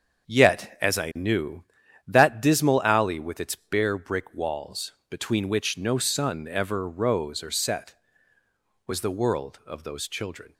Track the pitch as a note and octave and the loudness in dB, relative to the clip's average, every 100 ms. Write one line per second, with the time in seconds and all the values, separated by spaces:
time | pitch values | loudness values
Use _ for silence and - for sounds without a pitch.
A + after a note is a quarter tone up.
0 | _ _ - A#2 A#2 F2 - - G2 G2 | _ _ -2 8 8 6 -10 -2 0 0
1 | E2 E2 F#2+ G#2+ D2 C#2+ - _ _ - | -4 -4 0 0 -2 -10 -20 _ _ -20
2 | - B2 D3 A2+ C#3 D#3 D3 C3 A2 A2 | 4 6 6 4 2 4 4 4 4 4
3 | G#2 E2 D#2+ E2 E2+ - _ G#2 G#2+ G2+ | 2 -2 -8 -8 -8 -10 _ 0 0 -2
4 | F#2 F#2+ - - E2 D2 - - - _ | -4 -6 -6 -6 -6 -6 -8 -12 -12 _
5 | _ F2+ - A2 G2 G#2+ - - G2+ B2+ | _ -12 -2 -2 0 -2 -4 -4 -2 -2
6 | - - C#3+ D#2+ D#2 F#2 G2 G2+ F#2 E2+ | -2 -2 -4 -6 -6 -4 -2 -4 -6 -2
7 | A#2+ G2+ D2 D2 D#2 - - G2 - _ | 0 0 -4 -10 -6 -4 -2 -4 -8 _
8 | _ _ _ _ _ _ _ _ - F#2 | _ _ _ _ _ _ _ _ -8 -6
9 | G#2+ F#2+ A#2+ E2 C2+ - - E2 D2+ D2 | -4 -2 0 0 -4 -16 -14 -12 -10 -10
10 | - - G2+ E2+ - | -10 -8 -10 -12 -20